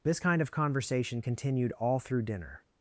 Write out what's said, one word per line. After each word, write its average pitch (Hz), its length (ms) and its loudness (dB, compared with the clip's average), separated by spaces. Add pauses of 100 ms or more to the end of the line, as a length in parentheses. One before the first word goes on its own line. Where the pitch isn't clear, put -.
This 165 160 2
kind 170 240 2
of 147 80 0
conversation 131 720 0
continued 123 540 0
all 127 260 0
through 123 240 0
dinner. 95 440 -6 (140)